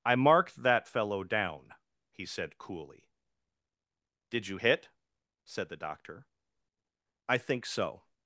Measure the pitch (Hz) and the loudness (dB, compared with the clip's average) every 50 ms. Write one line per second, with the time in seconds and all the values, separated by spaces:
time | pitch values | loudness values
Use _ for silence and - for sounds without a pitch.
0 | _ 123 123 123 131 143 160 175 180 - - - 120 127 123 113 - - - 120 | _ 4 4 6 8 8 8 6 6 0 -10 0 2 4 4 4 2 -2 -2 -2
1 | 110 104 101 98 95 92 110 107 101 87 76 69 64 - - _ _ _ _ _ | -2 0 -2 -4 -2 -2 -2 0 0 -2 -6 -10 -18 -20 -20 _ _ _ _ _
2 | _ _ _ - 90 - - - 87 80 - _ - - 95 82 76 69 - - | _ _ _ -14 -14 -10 -8 -8 -8 -10 -10 _ -14 -12 -12 -12 -12 -16 -20 -20
3 | _ _ _ _ _ _ _ _ _ _ _ _ _ _ _ _ _ _ _ _ | _ _ _ _ _ _ _ _ _ _ _ _ _ _ _ _ _ _ _ _
4 | _ _ _ _ _ _ 117 120 101 95 98 95 120 117 147 - - - _ _ | _ _ _ _ _ _ -8 -8 -6 -6 -10 0 2 2 2 2 -2 -20 _ _
5 | _ _ _ _ _ _ _ _ _ - - - 92 80 85 73 80 76 76 - | _ _ _ _ _ _ _ _ _ -12 -8 -8 -8 -8 -10 -12 -10 -10 -12 -12
6 | _ - 78 - - _ _ _ _ _ _ _ _ _ _ _ _ _ _ _ | _ -18 -18 -18 -20 _ _ _ _ _ _ _ _ _ _ _ _ _ _ _
7 | _ _ _ _ _ - 127 123 - - 135 123 - - - 120 95 80 - - | _ _ _ _ _ -2 -2 -2 0 -2 -4 -4 -4 -6 -4 -4 -4 -4 -6 -12
8 | _ _ _ _ _ | _ _ _ _ _